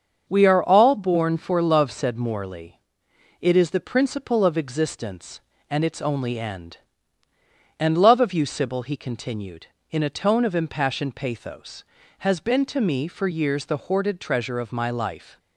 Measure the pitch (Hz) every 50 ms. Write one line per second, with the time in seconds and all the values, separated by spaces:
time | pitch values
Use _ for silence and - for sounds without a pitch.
0 | _ _ _ _ _ _ 185 202 196 190 190 185 - - 185 202 226 262 285 214
1 | 185 190 175 170 160 160 165 160 - - 180 175 170 165 160 151 147 123 - -
2 | - 123 117 117 120 117 110 101 98 95 92 85 82 85 _ _ _ _ _ _
3 | _ _ _ _ _ _ _ _ - 175 175 185 180 156 - 180 _ - - 254
4 | 277 254 - 277 _ - 240 226 196 180 147 160 147 127 123 151 160 151 - _
5 | 120 104 95 87 - - - - _ _ _ _ _ _ 143 151 160 165 - -
6 | 151 147 143 139 127 120 120 113 113 110 98 90 85 85 - _ _ _ _ _
7 | _ _ _ _ _ _ _ _ _ _ _ _ _ _ _ - 156 160 160 165
8 | 185 220 247 233 254 190 180 165 147 - - - 143 120 127 127 120 135 147 -
9 | - 131 120 - - 131 113 107 101 95 85 82 - _ _ _ _ _ - 156
10 | 151 147 _ - - 202 220 240 240 214 175 175 165 151 - 151 143 135 - -
11 | 147 139 - - 143 127 117 - - - 73 - _ - - - _ _ _ _
12 | _ _ _ _ - 196 190 165 _ 220 247 277 277 - - 285 226 180 139 127
13 | 143 170 - - 196 190 170 160 151 143 139 143 - - 156 139 - - 190 196
14 | 190 208 190 180 - - 143 123 113 - 123 120 120 110 127 120 117 120 120 120
15 | 113 98 85 80 - - - _ _ _ _